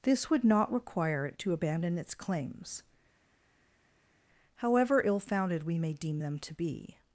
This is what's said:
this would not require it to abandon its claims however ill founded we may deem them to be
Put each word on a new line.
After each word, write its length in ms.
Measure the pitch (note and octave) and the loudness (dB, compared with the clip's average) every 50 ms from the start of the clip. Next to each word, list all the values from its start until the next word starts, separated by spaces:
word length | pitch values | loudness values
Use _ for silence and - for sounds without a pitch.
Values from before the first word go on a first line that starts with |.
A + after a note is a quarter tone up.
| - | 4
this 280 | C4 C4+ - - - | 4 2 2 2 0
would 120 | D#4+ C4+ A#3+ | 2 4 6
not 280 | A3 G#3+ G#3+ G#3+ - | 6 6 6 2 0
require 560 | A#3+ A#3+ - - - F#3 D#3+ D#3+ D#3 C#3 C#3 | -2 -6 -6 -4 -4 -2 0 0 0 -2 -4
it 100 | C#3 - - | -6 -8 -6
to 140 | - G3 E3+ | -2 -2 -2
abandon 460 | D#3+ F3+ D3+ D#3 E3 E3+ F3 F3 E3+ | 0 0 -2 -2 -2 -2 -2 -2 -4
its 160 | D#3+ - - | -6 -8 -12
claims 680 | - - - F#3 D#3 - - - - F3 - - - _ _ _ _ _ _ _ _ _ _ _ _ _ _ _ _ _ _ _ _ _ _ _ _ _ _ _ _ _ _ _ _ _ _ _ | -10 -6 -4 -4 -4 -4 -8 -10 -14 -14 -14 -14 -16 _ _ _ _ _ _ _ _ _ _ _ _ _ _ _ _ _ _ _ _ _ _ _ _ _ _ _ _ _ _ _ _ _ _ _
however 460 | - - A#3+ A#3+ B3 B3+ A#3+ C#4 C4 - | -4 2 4 4 4 6 6 4 4 4
ill 160 | G3+ G3+ G3+ | 4 0 0
founded 420 | - - G#3 G3 F#3+ F3+ E3+ D#3+ | -2 -2 0 0 0 0 -2 -2
we 160 | D3+ E3 E3+ E3 | -2 -2 -2 0
may 140 | E3 D#3+ | 0 -2
deem 280 | D#3 D3 - D#3 D3+ D3+ | -4 -4 -4 -4 -4 -2
them 200 | D#3 C#3+ D3 D3 | -4 -4 -6 -6
to 160 | - - D#3 | -8 -12 -8
be 420 | - E3+ E3 B2+ G#2+ - - - _ _ _ | -6 -4 -4 -4 -8 -10 -16 -18 _ _ _